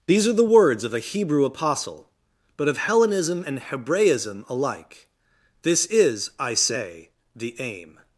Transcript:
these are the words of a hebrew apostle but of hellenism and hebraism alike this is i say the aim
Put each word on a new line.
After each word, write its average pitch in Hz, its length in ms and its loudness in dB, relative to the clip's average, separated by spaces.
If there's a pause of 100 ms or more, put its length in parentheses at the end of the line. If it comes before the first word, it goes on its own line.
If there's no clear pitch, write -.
these 202 200 4
are 240 60 0
the 226 120 4
words 180 400 6
of 113 100 -4
a 117 60 -2
hebrew 147 460 0
apostle 131 640 -4 (480)
but 147 120 -2
of 135 100 -2
hellenism 196 680 0
and 139 140 -6
hebraism 123 880 0
alike 123 560 -8 (580)
this 165 240 0
is 156 520 0
i 123 160 -4
say 92 540 -4 (260)
the 117 240 -10
aim 95 420 -14 (180)